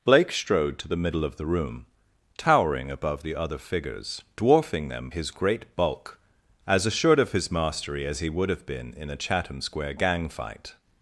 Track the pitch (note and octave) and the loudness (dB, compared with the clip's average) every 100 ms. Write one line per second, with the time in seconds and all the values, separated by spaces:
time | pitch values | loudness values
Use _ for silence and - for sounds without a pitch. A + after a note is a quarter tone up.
0 | - C#3 F3 - - F#2 D2 C#2 D#2+ E2+ | 8 6 6 -4 0 2 2 -4 -4 -2
1 | E2+ D#2+ D2+ - D#2 F2 C#2 A#1+ - _ | 0 0 -4 -4 -2 -2 -2 -8 -16 _
2 | _ _ _ - E3 D3 E2 C2+ C2+ C#2 | _ _ _ -4 4 4 4 0 -4 -4
3 | D#2+ D2 D#2+ D2 D#2+ D2+ - F2+ C#2 G1+ | -4 -4 -6 -4 -4 -6 -4 -4 -4 -10
4 | - - - - A2 D#3 D3+ E2 C#2+ B1 | -10 -12 -14 -2 6 6 4 -4 -4 -8
5 | B1+ E2+ D2+ - F#2+ A2+ - - E2+ C2 | -6 -6 -6 -2 0 0 -6 0 0 0
6 | - - _ _ _ _ - G2 G#2+ - | -12 -20 _ _ _ _ 0 2 2 2
7 | E3 D3 A#2+ G2 E2 E2+ D#2+ - - C#2+ | 4 6 4 0 0 0 0 -2 -6 -4
8 | C#2+ D2 E2 E2 F#2+ E2+ - C2 B1 B1 | -4 -4 -2 0 0 -2 -4 -8 -8 -10
9 | D2 C#2+ - F#2 D#2+ C2+ - D#2 D2 C#2+ | -10 -8 -2 -2 -2 -8 -8 -6 -6 0
10 | F#2 F2 D#2+ - A1 - - - _ _ | 0 2 -2 -6 -10 -10 -18 -20 _ _